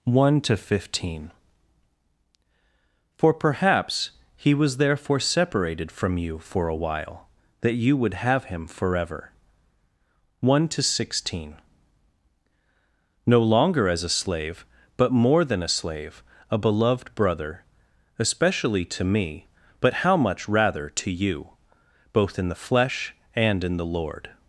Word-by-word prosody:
One 140 +4 +5
to 110 -4 +1
fifteen 85 -5 -4 1.9
For 160 -1 +5
perhaps 160 +5 +2 0.3
he 145 0 +3
was 145 -3 +1
therefore 145 -1 +1
separated 85 - 0
from 90 -2 -2
you 85 -2 -6
for 85 +1 -4
a 80 - -3
while, 80 -2 -7 0.3
that 115 0 +1
you 120 +4 +3
would 120 -6 -1
have 125 +1 0
him 85 -3 -9
forever, 90 0 -4 1.1
one 140 +6 +4
to 145 - -3
sixteen 95 - -1 1.7
no 120 -1 +7
longer 115 - +4
as 85 -1 0
a 85 - -6
slave, 80 +1 -2 0.3
but 125 0 +3
more 130 +8 +5
than 100 -9 -2
a 85 - -6
slave, 75 -7 -3 0.3
a 110 - 0
beloved 115 +4 +1
brother, 85 -7 -2 0.5
especially 115 - +1
to 85 - -6
me, 95 -2 -2 0.3
but 125 - +2
how 185 +2 +5
much 110 - -1
rather 105 -8 +1
to 95 - -3
you, 95 +1 -4 0.6
both 100 -2 +1
in 90 - -2
the 85 - -5
flesh 125 +4 0 0.2
and 105 -6 +2
in 90 0 -2
the 85 -1 -4
Lord. 85 -2 -6
105 Hz, 130 wpm, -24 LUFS, 85-130 Hz, 1.9 s, no